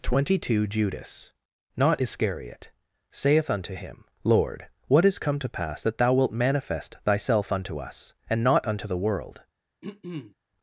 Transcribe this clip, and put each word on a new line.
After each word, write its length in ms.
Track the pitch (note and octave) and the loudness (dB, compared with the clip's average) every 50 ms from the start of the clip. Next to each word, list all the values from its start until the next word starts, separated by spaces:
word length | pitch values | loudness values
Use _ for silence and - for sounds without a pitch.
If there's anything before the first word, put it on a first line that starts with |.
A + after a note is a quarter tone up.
Twenty 420 | - - A#2+ B2+ C#3+ - G3 F#3 - | 2 2 2 2 2 2 0 0 2
two 220 | - A#2 G#2 G#2+ | 0 0 0 0
Judas 640 | G#2 G#2+ A2 G#2+ G2 - B1+ - - - - - - _ _ _ _ _ _ _ _ _ | 0 0 0 0 0 -2 -6 -10 -12 -14 -14 -16 -18 _ _ _ _ _ _ _ _ _
(not 260 | - C3+ D3+ - - | 0 2 2 2 0
Iscariot) 720 | C3 - - - A2+ G2+ F2 D2+ B1+ A#1+ - _ - - _ _ _ _ _ _ _ _ | 0 -2 0 0 -2 -2 -2 -6 -8 -12 -12 _ -18 -20 _ _ _ _ _ _ _ _
saith 400 | - - - C#3 D3 D#3 D3+ - | -10 -2 2 4 4 4 2 0
unto 240 | A#2 G2 F2+ - F#2+ | -4 -4 -4 -8 -10
Him, 300 | F2 F#2 D2+ G#1+ - - _ _ _ | -10 -10 -12 -14 -16 -20 _ _ _
Lord, 460 | - A2+ A2+ G2+ D#2+ C2 G#1 - - - _ _ _ | 2 4 6 6 4 2 -4 -10 -14 -18 _ _ _
what 180 | _ B2+ D#3+ F3 | _ 4 6 6
is 140 | G3 F#3+ - | 4 2 2
come 220 | - D3+ C#3+ C#3+ | -2 -2 -2 -2
to 80 | - - | -4 -6
pass 340 | - - F2 D#2 D2+ - | -4 -4 -4 -4 -6 -2
that 180 | - A2+ - - | -4 -4 0 2
Thou 140 | B2 B2 | 2 4
wilt 200 | C3 C3 C3+ - - | 4 4 2 2 2
manifest 640 | A#2 B2 C3 C#3 C#3 - - E2+ D2+ - - - - _ | 0 0 2 0 -2 -2 -4 -6 -6 -4 -10 -14 -4 _
Thyself 440 | G#2 G#2 G2+ - - A#2+ G#2+ G2+ - | 0 2 2 2 2 2 2 2 0
unto 280 | G2+ F#2+ F#2 - E2+ C#2+ | -4 -4 -2 -4 -6 -6
us, 340 | C2 B1+ - - - - _ _ _ - | -8 -8 -10 -10 -12 -12 _ _ _ -4
and 160 | A#2 A2+ A#2 | -2 2 2
not 240 | B2+ C#3+ E3 - A2+ | 4 2 2 2 0
unto 180 | G#2+ G2+ - | -4 -4 -2
the 120 | G2+ F#2 F2+ | -4 -2 0
world? 440 | F#2+ G#2+ G#2 E2 A#1+ G1+ G1+ - _ _ _ _ _ _ _ _ - G3+ G3+ _ - F3 F3 D3 A#2 G#2 _ _ _ _ _ _ | 0 0 -2 -2 -4 -8 -16 -20 _ _ _ _ _ _ _ _ -14 -14 -14 _ -14 -10 -10 -10 -10 -12 _ _ _ _ _ _